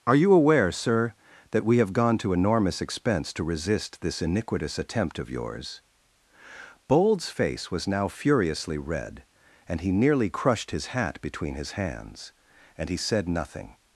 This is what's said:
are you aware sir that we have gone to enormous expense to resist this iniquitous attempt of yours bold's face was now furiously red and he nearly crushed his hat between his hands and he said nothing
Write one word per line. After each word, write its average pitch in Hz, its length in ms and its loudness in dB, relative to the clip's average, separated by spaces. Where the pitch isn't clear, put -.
are 123 80 6
you 185 180 6
aware 147 380 6
sir 113 420 0
that 110 120 0
we 113 140 4
have 101 160 2
gone 117 260 2
to 95 140 0
enormous 98 480 2
expense 85 520 -4
to 95 100 -4
resist 85 580 -4
this 85 200 -4
iniquitous 85 580 -2
attempt 87 400 -4
of 60 100 -8
yours 60 520 -10
bold's 180 420 4
face - 400 -4
was 87 180 -4
now 98 200 0
furiously 87 680 0
red 69 460 -6
and 82 140 -4
he 95 100 0
nearly 120 380 2
crushed - 420 0
his 80 160 -4
hat 104 340 -4
between 73 340 -6
his 71 180 -8
hands 58 600 -8
and 82 120 -6
he 90 80 -2
said 98 320 -2
nothing 78 460 -6